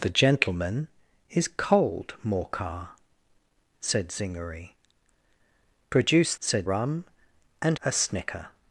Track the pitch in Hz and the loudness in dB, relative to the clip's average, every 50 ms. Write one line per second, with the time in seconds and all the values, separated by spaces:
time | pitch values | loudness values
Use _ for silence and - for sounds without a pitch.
0 | - 98 90 - 135 135 143 135 - 95 90 87 87 87 104 139 156 - _ _ | -2 0 4 6 6 6 6 4 2 0 0 -2 -2 -2 -2 -4 -4 -6 _ _
1 | _ _ _ _ _ _ - 170 - - _ - - - 202 202 160 107 85 90 | _ _ _ _ _ _ -2 -2 -2 -2 _ -6 2 4 6 6 6 2 -2 -4
2 | - - - - - 110 101 92 85 - - - 98 85 82 87 85 85 - _ | -8 -10 -14 -6 -2 0 0 0 -2 -4 -6 -6 -6 -6 -6 -8 -10 -12 -16 _
3 | _ _ _ _ _ _ _ _ _ _ _ _ _ _ _ _ - - - 110 | _ _ _ _ _ _ _ _ _ _ _ _ _ _ _ _ -6 -2 0 0
4 | 87 82 - - 104 92 87 85 85 85 80 80 87 90 _ _ _ _ _ _ | -2 -2 -6 -6 -6 -6 -6 -6 -8 -8 -8 -10 -14 -16 _ _ _ _ _ _
5 | _ _ _ _ _ _ _ _ _ _ _ _ _ _ _ _ _ _ - 135 | _ _ _ _ _ _ _ _ _ _ _ _ _ _ _ _ _ _ 2 2
6 | - - 156 165 165 - - - - - - 107 85 95 95 104 117 139 156 165 | 4 6 4 4 4 4 -2 -6 -4 -2 -2 0 0 0 0 0 0 -2 -2 -4
7 | 175 - _ _ _ _ _ _ _ _ _ _ - 160 165 - - 135 - - | -6 -10 _ _ _ _ _ _ _ _ _ _ 0 0 0 0 -2 -2 -2 -2
8 | - - - 90 - - - 87 80 - _ _ _ _ | -2 -2 -4 -6 -4 -6 -8 -8 -12 -14 _ _ _ _